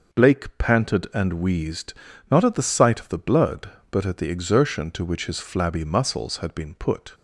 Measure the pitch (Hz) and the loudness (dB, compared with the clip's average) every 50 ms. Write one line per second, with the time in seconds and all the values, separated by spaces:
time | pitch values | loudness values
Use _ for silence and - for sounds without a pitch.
0 | _ _ _ - 120 143 135 - - - _ _ - - 117 113 113 - 107 95 | _ _ _ 6 6 6 6 4 -2 -16 _ _ 2 2 2 2 2 0 -2 -2
1 | - - - 107 98 92 85 85 87 95 90 82 78 78 80 - - - - - | -2 -4 -4 -2 -2 -2 -2 0 0 0 0 0 -2 -4 -8 -10 -12 -14 -18 -20
2 | - - - - _ _ 135 160 233 247 226 - 131 - - - 131 117 110 - | -20 -20 -20 -20 _ _ 2 4 4 4 0 0 -4 -4 4 4 4 4 4 0
3 | - - - 82 - - 117 160 143 80 - - - - - - _ _ - 101 | -4 -8 -8 -6 0 2 4 4 4 2 -2 -8 -12 -18 -20 -20 _ _ -4 -2
4 | 95 98 90 - 87 73 87 87 90 - 101 123 147 - - - 78 82 - - | -2 -2 -4 -4 -4 -4 -4 -6 -2 2 4 4 4 2 -2 -6 -8 -8 -6 -6
5 | 90 85 87 - - - 80 - - - - 95 87 85 82 82 80 76 82 113 | -4 -4 -4 -4 -4 -8 -8 -8 -10 -6 -4 -2 -2 -2 -2 -4 -4 -2 -2 0
6 | 135 - - - 55 - - - - 82 _ - 78 73 - _ - - - - | -2 -2 -4 -6 -8 -8 -8 -8 -8 -8 _ -8 -12 -12 -12 _ -4 -4 -4 -4
7 | _ - - _ | _ -20 -20 _